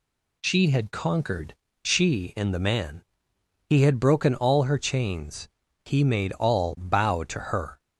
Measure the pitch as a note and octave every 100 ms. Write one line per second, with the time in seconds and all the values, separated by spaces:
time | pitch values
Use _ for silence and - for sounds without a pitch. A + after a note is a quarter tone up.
0 | _ _ _ _ - F#3 F3+ C3 G#2+ -
1 | E3 E3 - F2 D2+ - _ _ - -
2 | F3+ A#2 F2+ - G#2 F2+ F#2+ A#2 D#2+ D#2+
3 | _ _ _ _ _ _ _ D3 C#3+ B2+
4 | C3 D3+ D3 A#2+ B2 C#3+ C3 C#3+ - C3
5 | A2+ E2+ D2+ - - _ _ _ - C#3
6 | C#3+ A2 F#2+ - A2+ A2 F2 D#2 F2+ G2+
7 | G#2+ F2 D#2+ - - G2+ D#2 - _